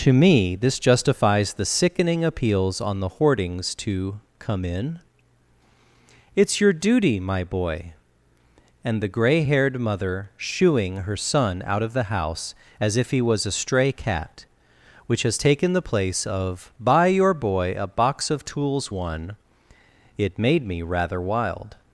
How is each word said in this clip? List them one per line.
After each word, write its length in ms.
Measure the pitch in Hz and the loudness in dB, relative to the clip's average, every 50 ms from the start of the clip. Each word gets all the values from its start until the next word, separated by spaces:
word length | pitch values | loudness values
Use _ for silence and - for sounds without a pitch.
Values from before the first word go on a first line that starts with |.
To 120 | - 143 131 | 4 6 6
me 420 | 127 165 196 175 117 95 90 92 | 8 8 8 6 6 4 2 -2
this 240 | 95 113 131 - - | 0 -2 -2 -2 2
justifies 720 | - 127 123 123 - 143 127 - - 104 101 104 104 - - | 4 4 4 4 4 0 0 2 2 2 4 2 0 -2 -2
the 120 | - 98 | -6 -4
sickening 600 | - - - 180 175 - - 180 170 170 165 165 | -2 0 0 0 0 0 0 0 0 0 0 0
appeals 560 | 160 - - 131 113 104 95 95 95 92 - | -2 -2 0 0 2 2 2 0 0 -2 -4
on 200 | - 104 101 98 | -4 -4 -4 -4
the 80 | 95 92 - - | -4 -6 -2 2
hoardings 560 | 151 151 135 107 92 87 90 90 92 - - | 2 2 2 2 -2 -4 -4 -6 -8 -8 -10
to" 400 | - - 110 98 92 95 95 101 104 _ _ _ _ | -6 -6 -4 -4 -4 -4 -6 -8 -10 _ _ _ _
Come 260 | - - 107 92 90 | -6 -4 -4 -4 -2
In?"" 320 | 87 87 92 113 151 165 170 _ _ _ _ _ _ _ _ _ _ _ _ _ _ _ _ _ _ _ _ _ _ - _ _ _ _ | -4 -4 -4 -4 -6 -8 -10 _ _ _ _ _ _ _ _ _ _ _ _ _ _ _ _ _ _ _ _ _ _ -20 _ _ _ _
It's 240 | 190 202 - - - | 2 2 2 2 2
your 140 | 208 202 185 | 4 4 4
duty, 460 | 156 185 208 240 254 208 156 110 95 | 4 2 2 2 4 4 2 0 0
my 240 | 92 95 95 92 90 | -2 -2 -2 -2 -2
boy" 500 | 90 - 92 90 85 78 80 82 85 - _ _ _ _ _ _ _ _ _ _ _ _ _ _ _ _ _ - | -2 -2 -2 -2 -2 -4 -6 -8 -14 -20 _ _ _ _ _ _ _ _ _ _ _ _ _ _ _ _ _ -4
and 160 | 120 113 107 | -4 -2 -2
the 80 | 104 | -2
grey 360 | 98 - 117 113 123 156 165 | -2 0 2 2 4 4 2
haired 360 | 156 135 147 135 135 135 127 | 2 2 2 2 2 0 0
mother" 540 | 127 120 110 104 92 98 92 90 95 95 - _ | -2 -2 -2 -2 -2 -2 -4 -4 -4 -8 -12 _
shooing" 600 | - - - - - 190 180 151 120 98 90 92 98 90 | -12 -10 -10 0 2 4 4 4 4 0 -2 -4 -6 -4
her 100 | 101 104 | -6 -6
son 460 | - - - - 147 127 101 90 92 - | -6 -4 -2 0 0 0 0 -2 -4 -4
out 180 | - 101 104 110 | -2 -2 -2 -2
of 80 | 113 | -2
the 140 | 117 131 113 | -4 -4 -4
house 500 | 95 110 95 80 80 85 - - - - _ - - - - | -2 -4 -4 -2 -4 -6 -8 -10 -14 -14 _ -20 -20 -6 -2
as 160 | 104 107 101 | -2 0 0
if 160 | 123 123 - | 0 0 0
he 100 | 139 131 | 0 0
was 240 | 120 117 110 98 - | 2 2 2 0 0
a 60 | 104 | -4
stray 400 | 92 - - - 135 127 131 139 | -4 -4 -4 0 0 2 2 0
cat, 540 | 131 - - 117 95 78 80 - _ - - _ _ _ _ _ _ _ _ - - - _ | -2 -4 -4 -4 -4 -4 -6 -8 _ -20 -20 _ _ _ _ _ _ _ _ -20 -20 -20 _
which 160 | - 120 - - | -4 -2 0 0
has 140 | 120 101 | -2 -2
taken 380 | - - 143 147 - - 180 180 | 2 2 2 2 4 2 0 0
the 80 | 180 | -2
place 460 | 160 - - 104 95 92 92 - - | -2 0 -2 0 0 0 -2 -4 -6
of" 420 | 104 101 95 95 92 90 90 - - _ - | -4 -4 -2 -2 -4 -4 -8 -12 -20 _ -4
Buy 280 | 107 123 135 160 175 | 0 2 4 4 4
your 260 | 185 190 190 190 190 185 | 4 4 4 2 2 2
boy 400 | 147 120 104 95 92 90 90 98 | 0 0 0 0 0 0 -2 -2
a 120 | 101 101 | -4 -6
box 420 | 92 _ - 117 131 143 - - - | -4 _ 0 0 0 0 -4 -4 -4
of 160 | 156 139 - | -4 -4 -4
tools 480 | - - 143 143 139 139 139 - - | -8 -6 -4 -2 -2 -2 -4 -4 -4
one" 460 | 104 95 90 85 80 80 82 92 107 _ _ _ _ _ _ _ _ _ _ _ _ _ _ _ _ - | -6 -6 -4 -4 -6 -6 -8 -10 -12 _ _ _ _ _ _ _ _ _ _ _ _ _ _ _ _ -2
It 200 | 104 95 - - | -2 -2 0 0
made 280 | 107 123 160 175 127 | 0 2 2 0 0
me 160 | 101 90 85 | -4 -6 -6
rather 380 | 85 80 90 87 87 85 - 92 | -4 -4 -2 -2 -2 -2 -4 -6
wild. 560 | 90 92 107 120 117 95 - - - 107 - _ _ _ | -4 -2 -2 -2 -2 -4 -6 -8 -12 -16 -18 _ _ _